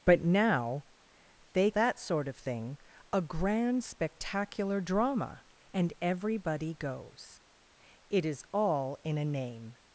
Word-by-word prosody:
But 175 -1 +8
now 170 - +4 0.7
they 195 +3 +5
that 220 +3 +3
sort 150 -6 -1
of 135 - -8
thing 125 +2 -6 0.3
a 195 - +4
"Grand 210 +9 +1
Spectacular 200 +4 -2
Drama," 215 +7 0 0.3
and 180 -3 +1
everybody 175 -4 -1
goes. 140 -4 -9 0.7
It 190 -5 +2
is 150 -5 -3
all 145 -10 +1
in 155 -1 -1
a 150 - -1
name. 120 -5 -5
175 Hz, 120 wpm, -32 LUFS, 145-205 Hz, 0.7 s, But